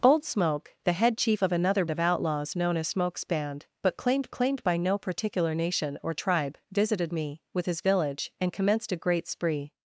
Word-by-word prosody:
Old 295 +5 +7
Smoke, 160 -7 0
the 175 - +3
head 225 +6 +3
chief 220 -3 +2
of 185 - +3
another 180 +2 +3
of 155 +1 -1
Outlaws, 155 -4 +1
known 175 -1 +1
as 160 -1 -1
Smoke's 180 -1 -1
Band, 145 -3 -3 0.2
but 185 - +3
claimed 260 +2 +1
claimed 260 +1 0
by 175 -2 +3
no 185 +4 +1
particular 180 -3 -1
nation 165 -3 -1
or 165 - -2
tribe, 160 -3 0
visited 200 -5 +1
me, 155 -1 -4
with 180 0 -1
his 170 -2 -1
village, 165 -8 +1
and 180 -1 0
commenced 210 +3 +1
a 185 - 0
great 170 0 0
spree. 150 -4 -2
175 Hz, 195 wpm, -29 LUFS, 160-195 Hz, 0.2 s, Old